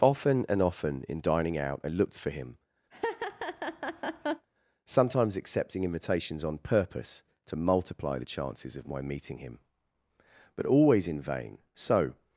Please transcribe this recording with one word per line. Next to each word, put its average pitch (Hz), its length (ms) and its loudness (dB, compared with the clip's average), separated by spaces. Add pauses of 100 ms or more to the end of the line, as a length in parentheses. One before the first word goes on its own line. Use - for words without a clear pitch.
Often 135 480 4
and 98 140 4
often, 76 440 0
in 80 140 -6
dining 82 380 2
out, 69 240 -4
I 73 60 -4
looked 90 280 0
for - 120 -6
him, 67 320 -8 (2250)
sometimes 123 500 2
accepting - 480 -4
invitations 85 640 -2
on 78 140 -4
purpose - 640 -2 (240)
to - 100 -6
multiply 82 640 0
the 62 80 -6
chances 65 500 -6
of 65 140 -10
my 69 120 -6
meeting 69 380 -6
him. 60 220 -14 (960)
But - 100 -2
always 131 400 8
in 78 140 -4
vain; 64 380 -6 (140)
so 80 420 2 (220)